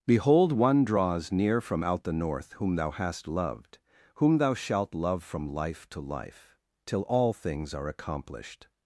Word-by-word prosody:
Behold 145 Hz, -, +7 dB
one 135 Hz, +2 st, +5 dB
draws 90 Hz, -, 0 dB
near 105 Hz, +5 st, +2 dB
from 80 Hz, -8 st, -3 dB
out 90 Hz, +1 st, -1 dB
the 85 Hz, -, -4 dB
North 80 Hz, -4 st, -4 dB
whom 95 Hz, -3 st, -2 dB
thou 80 Hz, -2 st, -2 dB
hast 85 Hz, +2 st, -6 dB
loved, 85 Hz, +3 st, -5 dB, 0.4 s
whom 155 Hz, +1 st, +5 dB
thou 135 Hz, -3 st, +3 dB
shalt 100 Hz, -6 st, -2 dB
love 85 Hz, +1 st, -2 dB
from 75 Hz, -1 st, -7 dB
life 75 Hz, +2 st, -6 dB
to -, -, -11 dB
life, 70 Hz, -2 st, -11 dB, 0.3 s
till 100 Hz, -, -2 dB
all 125 Hz, 0 st, +2 dB
things 75 Hz, -6 st, -6 dB
are 70 Hz, 0 st, -6 dB
accomplished. 75 Hz, -1 st, -10 dB
90 Hz, 170 wpm, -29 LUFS, 80-115 Hz, 0.4 s, Behold